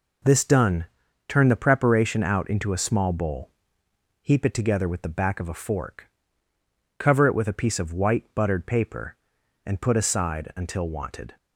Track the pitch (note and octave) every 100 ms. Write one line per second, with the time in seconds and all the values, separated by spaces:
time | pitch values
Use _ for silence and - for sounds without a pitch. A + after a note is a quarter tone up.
0 | _ _ C3+ C3+ - C3+ A2 E2+ E2 _
1 | _ _ - C#3+ C3+ A2+ - C3+ B2 A2+
2 | A2+ A2 F2 G2 - G2+ G#2 F2+ - G#2
3 | F#2 E2+ E2 C2+ - _ _ _ _ _
4 | _ _ - C#3+ C#3 - A2 G2+ F#2 F2
5 | E2+ D#2+ F#2+ G2 E2+ E2+ - G2 C2 -
6 | - _ _ _ _ _ _ _ _ _
7 | C#3+ C#3 C#3+ G#2+ G#2+ - A#2 - E2 F2
8 | G2+ A#2 _ - G#2 F#2 - A#2+ A2 -
9 | - _ _ _ _ _ - G2 B2+ A2
10 | - G#2+ F2 D#2 - - F2+ G2 E2+ D2+
11 | C2 - A#1 _ _